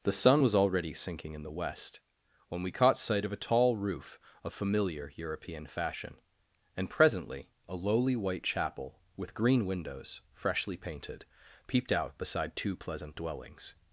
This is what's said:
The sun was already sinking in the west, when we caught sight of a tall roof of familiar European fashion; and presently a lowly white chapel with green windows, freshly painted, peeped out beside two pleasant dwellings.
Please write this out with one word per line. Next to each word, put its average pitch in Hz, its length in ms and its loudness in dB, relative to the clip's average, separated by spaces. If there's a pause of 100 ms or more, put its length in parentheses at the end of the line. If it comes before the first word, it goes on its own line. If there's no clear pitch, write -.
The 101 80 4
sun 143 320 6
was 113 140 4
already 92 380 4
sinking 80 420 -6
in 76 80 -8
the 76 80 -8
west, 78 480 -6 (480)
when 90 160 -4
we 92 80 -2
caught - 260 4
sight 101 280 0
of 98 80 -2
a - 100 -6
tall 120 320 4
roof 98 420 -4 (280)
of 85 80 -4
familiar 95 640 0
European 80 500 -8
fashion; - 540 -6 (560)
and 95 120 -2
presently 78 640 2 (160)
a 92 80 -6
lowly 113 400 2
white 95 280 -2
chapel 76 580 -4 (160)
with 92 180 -8
green 120 300 4
windows, 80 560 -6 (100)
freshly - 460 -2
painted, - 480 -8 (420)
peeped - 240 2
out 82 260 0
beside 82 380 -2
two 98 220 -2
pleasant 78 400 -8
dwellings. 73 580 -8 (180)